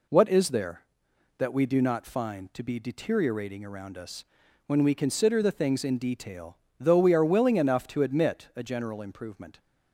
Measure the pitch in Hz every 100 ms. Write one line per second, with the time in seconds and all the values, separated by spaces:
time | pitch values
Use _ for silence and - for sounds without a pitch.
0 | _ 156 208 190 180 120 90 85 _ _
1 | _ _ _ _ 127 131 131 135 127 117
2 | - 131 113 101 95 - 120 120 120 -
3 | - 220 147 107 101 98 101 98 98 90
4 | 87 - - _ _ _ - 143 143 139
5 | 143 - 220 226 208 - 143 135 139 127
6 | 127 123 110 90 82 _ _ _ 135 175
7 | 180 160 156 196 254 220 139 127 - 147
8 | 135 139 156 - - - 120 123 117 107
9 | 101 - 113 98 87 - _ _ _